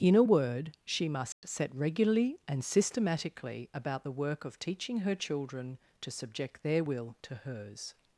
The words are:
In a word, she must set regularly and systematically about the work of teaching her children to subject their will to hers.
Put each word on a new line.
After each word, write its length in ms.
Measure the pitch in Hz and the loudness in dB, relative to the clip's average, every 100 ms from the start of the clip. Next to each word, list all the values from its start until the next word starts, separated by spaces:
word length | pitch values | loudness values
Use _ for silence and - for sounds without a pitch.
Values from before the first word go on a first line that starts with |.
In 140 | 180 | 8
a 80 | 208 | 8
word, 560 | 240 180 127 120 160 - | 8 6 4 -2 -6 -12
she 240 | - - 165 | -6 -2 -2
must 400 | 143 123 - - | -2 -6 -10 -12
set 260 | - 147 | -4 -4
regularly 640 | 131 151 160 214 220 240 311 - | 0 -2 2 4 4 2 -2 -4
and 180 | 139 | -4
systematically 1040 | - 196 202 - 196 165 165 - 127 113 120 | 2 2 4 0 0 0 -4 -8 -8 -8 -8
about 300 | 143 139 135 | -6 -4 -4
the 80 | 143 | -4
work 340 | 131 143 151 | -2 -2 -2
of 140 | 135 - | -6 -6
teaching 400 | - 185 - 233 | -6 -6 -4 -2
her 160 | 196 | 0
children 640 | 196 - 147 135 131 127 127 _ _ | -2 -2 -4 -4 -6 -8 -10 _ _
to 80 | - | -10
subject 520 | - 123 110 135 - | -10 -10 -6 -6 -4
their 220 | 151 160 | 0 2
will 340 | 156 127 117 113 | 2 -2 -6 -12
to 140 | - 117 | -12 -10
hers. 580 | 139 117 104 104 - - _ | -8 -8 -10 -12 -14 -16 _